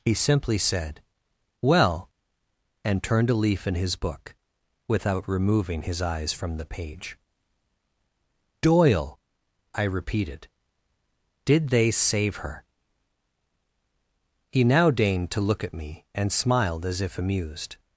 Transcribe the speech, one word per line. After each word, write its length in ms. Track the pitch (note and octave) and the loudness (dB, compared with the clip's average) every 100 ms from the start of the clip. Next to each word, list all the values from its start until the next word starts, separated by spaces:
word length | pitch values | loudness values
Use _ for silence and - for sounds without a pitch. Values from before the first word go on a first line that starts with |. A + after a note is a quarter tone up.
He 100 | - | 0
simply 420 | G#2 - C#3+ - G#2 | 0 2 2 2 0
said, 460 | - F#2 D#2 - _ _ _ _ _ _ | 0 -2 -6 -12 _ _ _ _ _ _
"Well," 480 | B2 E3+ G#2 E2 - _ _ _ _ _ _ _ | 2 4 4 0 -10 _ _ _ _ _ _ _
and 200 | G#2+ F#2+ | -2 -2
turned 260 | - A2+ A#2 | 2 2 2
a 60 | |
leaf 320 | A2+ G#2+ F#2+ - | 2 2 0 -2
in 80 | |
his 200 | F2 F2+ | -2 -4
book 400 | - F2+ D2 - _ _ _ _ _ - | -4 -6 -8 -18 _ _ _ _ _ -4
without 400 | G#2+ G#2 F#2+ F#2 | -2 0 -2 -2
removing 540 | F#2+ G2 G#2+ G2 E2 | 0 2 2 0 -4
his 180 | F#2 F2 | -4 -4
eyes 320 | F2 D#2+ D#2 | -4 -4 -6
from 240 | - F2 D#2+ | -6 -6 -6
the 80 | |
page. 540 | D#2+ - D#2+ D#2+ - - _ _ _ _ _ _ _ _ _ _ _ _ _ _ | -8 -10 -10 -12 -16 -18 _ _ _ _ _ _ _ _ _ _ _ _ _ _
"Doyle," 580 | D#3+ E3+ D#3+ F2+ C#2+ - _ _ _ _ _ | 4 6 6 4 -2 -12 _ _ _ _ _
I 100 | - | -4
repeated, 680 | G#2 F#2 - G#2+ E2+ - - _ _ _ _ _ _ _ _ _ | -2 -2 -4 -4 -4 -8 -20 _ _ _ _ _ _ _ _ _
"did 240 | - D3+ D3 | 2 2 4
they 200 | A#2+ A2+ | 2 4
save 480 | A2 - G#2 G#2 - | 2 0 0 -2 -4
her?" 260 | D#2 D2 _ _ _ _ _ _ _ _ _ _ _ _ _ _ _ _ _ _ _ | -12 -12 _ _ _ _ _ _ _ _ _ _ _ _ _ _ _ _ _ _ _
He 120 | C3+ | 2
now 280 | A#2+ C#3+ E3+ | 4 6 4
deigned 400 | A#2 G#2 F#2 F2 | 4 0 0 -2
to 100 | - | -2
look 220 | G2+ A2 | -2 -2
at 100 | - | -4
me 320 | E2 D2+ D#2+ _ | -8 -12 -14 _
and 180 | - G2+ | -4 0
smiled 540 | - B2 B2 F#2+ E2 | 0 2 2 0 -2
as 160 | F2+ F2+ | -4 -4
if 160 | F#2+ - | -6 -4
amused. 600 | F#2 G2 D#2+ E2+ - - _ | -2 -2 -4 -10 -14 -14 _